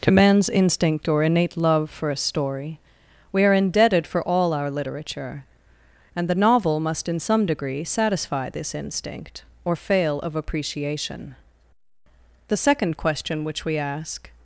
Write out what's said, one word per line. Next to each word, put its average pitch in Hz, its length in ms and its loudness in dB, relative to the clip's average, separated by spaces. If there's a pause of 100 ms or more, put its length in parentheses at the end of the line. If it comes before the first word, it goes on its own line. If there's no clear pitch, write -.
To - 100 4
man's 196 380 6
instinct 165 580 2
or 151 140 2
innate 170 340 2
love 160 360 2
for - 180 -6
a 135 80 -4
story 143 640 -4 (520)
we 196 120 2
are 202 100 6
indebted 196 540 4
for 175 160 -2
all 180 280 2
our 143 200 -2
literature; 139 760 -8 (720)
and 175 120 -2
the 175 80 0
novel 196 440 4
must 160 280 -4
in 170 120 -2
some 220 260 2
degree 143 380 -4
satisfy 170 680 -2
this - 260 -8
instinct, - 680 -10 (180)
or 170 140 -2
fail 165 420 0
of 156 160 -8
appreciation. 143 1000 -6 (1120)
The 208 80 0
second 180 400 0
question 156 460 -4
which 156 200 -8
we 156 140 -2
ask 147 540 -8 (140)